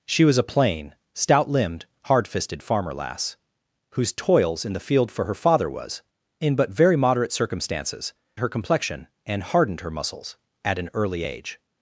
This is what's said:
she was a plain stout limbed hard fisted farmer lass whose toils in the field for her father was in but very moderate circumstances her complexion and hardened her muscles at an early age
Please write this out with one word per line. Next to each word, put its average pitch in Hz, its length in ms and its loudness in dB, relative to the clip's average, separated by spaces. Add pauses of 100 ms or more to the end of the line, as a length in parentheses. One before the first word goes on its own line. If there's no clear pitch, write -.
she - 180 4
was 135 140 6
a 120 40 2
plain 87 520 0 (180)
stout 147 340 2
limbed 101 380 -2 (200)
hard 123 220 2
fisted - 360 -6
farmer 95 300 -2
lass 67 440 -8 (540)
whose 123 220 -2
toils 95 520 2
in 104 80 -4
the 92 60 -4
field 131 320 0
for 98 140 -4
her 104 100 -4
father 135 340 2
was 65 320 -10 (380)
in 151 160 0
but 127 160 0
very 165 240 6
moderate 127 360 2
circumstances - 840 -4 (260)
her 117 100 -2
complexion 98 580 -2 (200)
and 101 160 -4
hardened 120 380 0
her 80 100 -6
muscles - 460 -8 (280)
at 95 140 0
an 87 160 -6
early 92 280 -2
age 69 380 -8 (220)